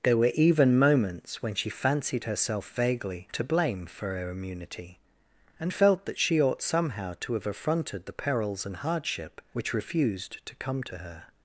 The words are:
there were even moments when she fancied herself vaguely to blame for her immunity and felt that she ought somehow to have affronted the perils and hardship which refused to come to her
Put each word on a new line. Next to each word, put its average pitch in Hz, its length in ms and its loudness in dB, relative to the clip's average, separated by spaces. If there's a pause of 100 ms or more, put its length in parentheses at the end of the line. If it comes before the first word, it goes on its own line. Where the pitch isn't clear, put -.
there 120 140 4
were 117 160 4
even 151 460 6
moments 127 640 2
when 110 100 -2
she - 160 -4
fancied 135 540 -2
herself 107 480 -4
vaguely 120 640 -2
to - 100 -4
blame 135 420 0
for 95 300 -6
her 90 160 -4
immunity 90 680 -10 (600)
and 170 140 -4
felt 196 340 4
that - 140 -6
she 160 220 4
ought 131 220 4
somehow 110 600 0
to 123 120 -4
have 107 120 -2
affronted 147 600 -2
the - 80 -10
perils 107 540 -2
and 95 120 -6
hardship 147 640 -4 (140)
which - 180 -4
refused 113 760 -2
to - 100 -12
come 131 280 -4
to - 140 -10
her 85 280 -12 (180)